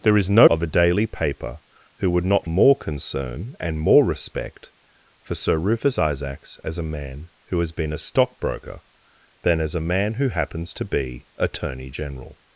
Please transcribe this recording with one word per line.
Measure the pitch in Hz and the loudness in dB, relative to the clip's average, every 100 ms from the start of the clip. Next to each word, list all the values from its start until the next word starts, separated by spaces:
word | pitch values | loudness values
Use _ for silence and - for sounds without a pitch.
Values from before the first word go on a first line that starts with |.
There | 110 104 | 4 4
is | 92 | 4
no | 104 | 6
of | 131 82 | 6 6
a | 80 | 2
daily | 87 87 92 110 | 4 4 2 -2
paper | - 78 69 58 67 _ _ _ _ | -2 -4 -4 -8 -10 _ _ _ _
who | 92 | 0
would | 87 | 2
not | 90 98 - | 2 0 2
more | 82 123 135 | 4 4 4
concern | - 71 - 71 65 62 110 160 | -2 -6 -4 -4 -4 -6 -10 -6
and | 85 78 | -4 -2
more | 82 135 | 4 4
respect | 110 78 - 65 58 - - _ _ _ _ _ | 4 -2 -4 -6 -8 -12 -20 _ _ _ _ _
for | - | -8
Sir | 85 - 82 | -4 0 0
Rufus | 92 117 143 110 | 0 2 0 2
Isaacs | 78 71 69 67 - - | 0 -2 -6 -8 -12 -10
as | - 82 | -6 -6
a | |
man | 80 76 71 69 82 _ _ | -4 -6 -8 -10 -14 _ _
who | 87 | -2
has | 85 | -2
been | - 76 | -2 -4
a | 76 | -4
stockbroker, | - - 127 _ 71 58 - 50 _ _ _ _ _ _ | -2 2 2 _ -4 -4 -10 -14 _ _ _ _ _ _
than | 87 82 | 0 0
as | 78 | 0
a | 82 | -2
man | 80 92 104 | -2 0 -2
who | 113 135 | -2 -2
happens | 82 73 82 85 | -2 -4 -4 -8
to | - | -8
be | 104 76 65 62 _ - | -2 -2 -2 -8 _ -4
Attorney | 90 - 76 65 65 | -4 -2 -6 -6 -10
General. | 67 73 67 62 - _ | -8 -8 -8 -12 -18 _